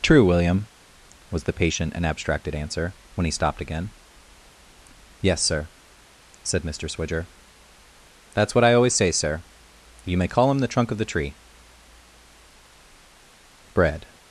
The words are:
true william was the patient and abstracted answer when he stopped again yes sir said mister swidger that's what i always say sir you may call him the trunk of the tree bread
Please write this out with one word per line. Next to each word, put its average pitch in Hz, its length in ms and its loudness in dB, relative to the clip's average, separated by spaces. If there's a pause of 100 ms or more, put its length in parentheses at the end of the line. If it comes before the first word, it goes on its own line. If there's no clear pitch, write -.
true 143 240 6
william 87 420 2 (600)
was 85 140 -4
the - 100 -4
patient 82 420 -2
and 85 120 -2
abstracted 76 480 -4
answer 82 400 -6 (180)
when 92 120 -2
he 78 60 -2
stopped - 300 -2
again 80 300 -8 (1300)
yes 92 220 0
sir 76 260 -2 (720)
said 82 220 -4
mister 80 220 -8
swidger 82 400 -6 (1040)
that's 104 220 0
what 120 80 6
i 120 100 6
always 120 220 4
say 92 160 2
sir 80 320 -4 (600)
you 90 140 -2
may 92 100 0
call 123 220 2
him 139 100 0
the 127 80 0
trunk 120 220 -2
of 110 80 -6
the 110 80 -2
tree 71 320 -6 (2500)
bread 80 320 0 (240)